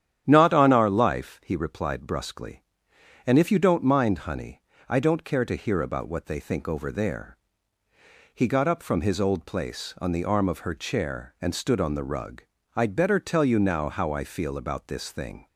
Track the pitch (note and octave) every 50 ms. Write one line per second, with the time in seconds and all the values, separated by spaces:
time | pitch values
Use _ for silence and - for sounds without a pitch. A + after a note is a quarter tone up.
0 | _ _ _ _ _ - C#3 D#3 D#3+ E3+ E3+ D3+ C#3 C3+ C3 A#2 A2 G#2 G2 G#2+
1 | A#2+ G2 C2+ B1+ - - - - _ - G2+ D2 D#2+ D#2 - - E2 D2+ C2+ B1+
2 | C#2+ C#2 E2+ C#2 C#2 - - - A#1 A1 - _ _ _ _ _ _ _ _ _
3 | _ - - - _ B2+ B2 D3 E3+ - G#3+ F3+ D3+ F#3+ - A#2 - C3 C#3 C#3
4 | B2+ A2 F#2+ D2+ - - C#2+ C2 A#1+ A#1 - _ _ _ _ _ - - A#2 C3
5 | B2 D#3 E3+ D#3+ _ - D3+ C3 A#2+ - F#2+ E2+ - A#2+ G2+ E2+ C2+ B1 - C2+
6 | A1+ B1+ E2 D#2+ _ - D#2 D2 - - F#2 D2+ D2 E2+ D#2+ D2 - C#2 B1+ F#2
7 | A2 F#2+ C#2 A1 A1+ - - _ _ _ _ _ _ _ _ _ _ _ _ _
8 | _ - - - _ _ _ - C3 G#2 C3+ C3+ C#3 E3 E3+ E3 - - A2 E2+
9 | E2 G#2 F#2 F#2+ G2+ G2 G2 E2+ - - - F#2+ C#2 B1 - - - - - -
10 | - F2+ E2+ E2+ - - G#2 G#2 G2 F#2+ D#2+ - - F2+ D#2+ - - - - A#2
11 | E2+ C#2+ C2 A#1+ B1 - _ _ F2+ F2+ E2 - - - B2+ F#2+ F2+ D2+ D2 D2
12 | C#2 C2 C#2+ B1+ G#1+ G1+ B1 - _ _ _ _ _ _ _ A2+ A#2+ A2 F#2 D#3
13 | F3 G3 G#3 F#3 _ - - E3 D3+ C3 A#2 G#2+ G2+ F#2+ E2+ D#2 D2+ C#2 - -
14 | F2+ D#2 D2 D2 C#2 - - - E2 C#2+ C#2 C#2 B1 D2 C#2 C2+ _ - - B1
15 | - - - - C2+ A#1 G1+ G1+ - _ _